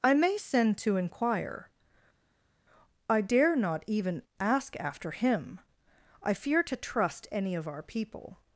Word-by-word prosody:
"I 260 Hz, +2 st, +8 dB
may 350 Hz, +8 st, +4 dB
send 230 Hz, -, +2 dB
to 210 Hz, -4 st, +1 dB
inquire. 185 Hz, +6 st, -2 dB, 1.4 s
I 220 Hz, -1 st, +5 dB
dare 260 Hz, -, +5 dB
not 165 Hz, -, 0 dB
even 210 Hz, -5 st, -2 dB, 0.2 s
ask 270 Hz, +6 st, +1 dB
after -, -, -6 dB
him. 245 Hz, -1 st, -1 dB, 0.6 s
I 205 Hz, -, +2 dB
fear 295 Hz, -, +2 dB
to 275 Hz, -6 st, -4 dB
trust -, -, -2 dB
any 195 Hz, -3 st, -2 dB
of 165 Hz, -2 st, -5 dB
our 155 Hz, 0 st, -8 dB
people. 220 Hz, +5 st, -8 dB
225 Hz, 140 wpm, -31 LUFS, 190-265 Hz, 1.4 s, I